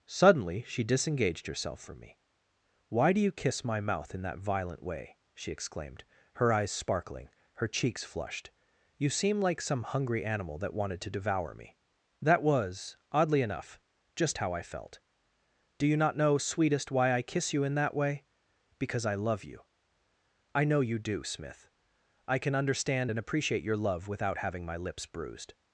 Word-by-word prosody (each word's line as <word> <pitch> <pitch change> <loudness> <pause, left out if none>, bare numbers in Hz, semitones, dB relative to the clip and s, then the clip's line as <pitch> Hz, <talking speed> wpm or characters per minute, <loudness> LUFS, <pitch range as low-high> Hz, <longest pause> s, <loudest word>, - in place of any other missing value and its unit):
Suddenly 120 - +6
she 120 - -3
disengaged 130 - +1
herself - - -5
from - - -15
me. - - -21 0.7
"Why 120 +11 +5
do 210 - +3
you 200 -1 +4
kiss 135 -8 -1
my 110 -4 -1
mouth 105 0 -3
in 95 - -7
that 90 -3 -6
violent 95 -4 -3
way?" - - -8 0.2
she - - -8
exclaimed, 70 -4 -8 0.3
her 120 -2 +4
eyes 105 -3 +2
sparkling, 70 -1 -3 0.3
her - - -1
cheeks - - -1
flushed. - - -8 0.5
"You 145 - +2
seem 200 +9 +2
like 180 -4 +1
some 140 -6 -1
hungry 120 -3 -1
animal 95 -8 -3
that - - -5
wanted 100 -4 -3
to 110 - -6
devour 95 -4 -2
me." - - -19 0.5
That 165 +1 +6
was, 115 -11 +1 0.2
oddly 150 -2 +5
enough, 100 -7 -6 0.4
just - - +1
how - - -1
I - - -4
felt. - - -12 0.8
"Do 145 - +2
you 150 0 +5
not 155 -1 +3
know, 150 -2 +5
sweetest, 145 -1 +2
why 130 -1 +4
I 125 0 +2
kiss 175 +7 -1
you 145 -2 +2
in 140 +1 0
that 145 -1 +1
way? 145 -1 0 0.5
Because 125 -3 -2
I 105 -1 +1
love 105 0 -1
you." - - -16 0.9
"I 145 +1 +5
know 150 -1 +4
you 115 -3 0
do, 105 -1 -4
Smith. - - -8 0.6
I 130 +1 +2
can 140 0 0
understand 135 -2 +1
and 110 +1 -2
appreciate 150 +7 0
your 110 0 0
love 100 -3 -2
without 100 -2 -2
having 90 -3 -4
my 85 0 -6
lips 90 +2 -7
bruised." - - -10
120 Hz, 175 wpm, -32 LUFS, 100-145 Hz, 0.9 s, Suddenly